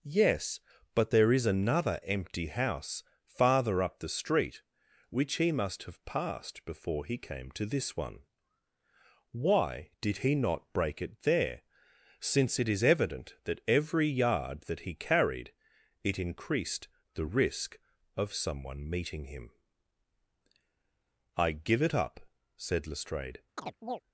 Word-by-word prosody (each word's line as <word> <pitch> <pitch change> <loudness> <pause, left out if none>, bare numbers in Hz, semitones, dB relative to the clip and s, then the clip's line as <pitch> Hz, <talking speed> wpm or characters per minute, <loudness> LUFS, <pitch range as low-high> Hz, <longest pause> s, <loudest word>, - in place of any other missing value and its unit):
"Yes, 180 +9 +3 0.4
but 115 -1 +3
there 110 0 +7
is 130 -2 +4
another 115 - +2
empty 90 -4 -3
house 75 - -2 0.2
farther 125 -7 +4
up 90 - -3
the - - -6
street - - 0 0.5
which 135 +3 0
he 165 0 +3
must 100 - -2
have - - -15
passed - - -5
before 75 - -5
he 120 +1 -4
came 65 - -10
to 105 - -4
this 130 +4 -2
one. - - -6 1.1
Why 170 +13 +2
did 105 -3 0
he 135 +6 +3
not 125 -6 -1
break - - -1
it - - -8
there, - - +2 0.6
since 135 -3 +3
it 120 - +2
is 105 -3 +1
evident 65 - +4
that - - -4
every 155 +1 +4
yard 115 - +1
that - - -6
he - - -7
carried 60 -1 +2 0.5
it 100 -1 0
increased 85 -2 -3 0.3
the 80 - -2
risk 75 - 0 0.4
of 100 +1 -2
someone 70 0 -4
meeting 80 -3 -5
him?" 65 -3 -13 1.8
"I 85 -2 +3
give 105 - +2
it 160 -2 +3
up," - - -2 0.2
said - - -2
Lestrade. 65 -2 -6
105 Hz, 130 wpm, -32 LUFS, 80-130 Hz, 1.8 s, there